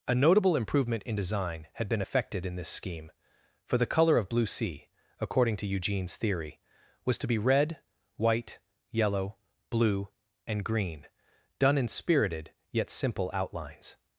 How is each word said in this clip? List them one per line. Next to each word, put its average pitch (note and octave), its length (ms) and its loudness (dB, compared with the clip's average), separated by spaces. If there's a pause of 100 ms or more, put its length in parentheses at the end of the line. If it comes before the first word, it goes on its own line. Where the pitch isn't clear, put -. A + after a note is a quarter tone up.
A B2+ 80 2
notable F3 400 6
improvement A#2 480 0
in A2+ 120 -4
design F2+ 600 -2
had G#2 160 -4
been G#2+ 120 0
effected F#2+ 460 -2
in F2+ 80 -4
this F2+ 160 -2
scheme, D#2+ 420 -4 (540)
for B2 140 0
the A#2 80 2
color E3 280 2
of G#2 140 0
Blue A#2 160 0
Sea, F2 440 -4 (300)
according A#2 380 0
to G2+ 100 -4
Eugene's G2 500 -2
theory, F2 420 -4 (440)
was B2 140 0
to A#2 100 -2
be A2+ 120 0
red, C#3 400 0 (360)
white, A2+ 440 -2 (320)
yellow, G2+ 460 0 (340)
blue, G#2 380 2 (400)
and G#2 160 -2
green, F#2 420 -4 (540)
done C#3 180 4
in B2 80 0
spirited G2+ 640 0 (220)
yet A2 180 -2
simple G#2 420 0
outlines. F2 640 -6 (220)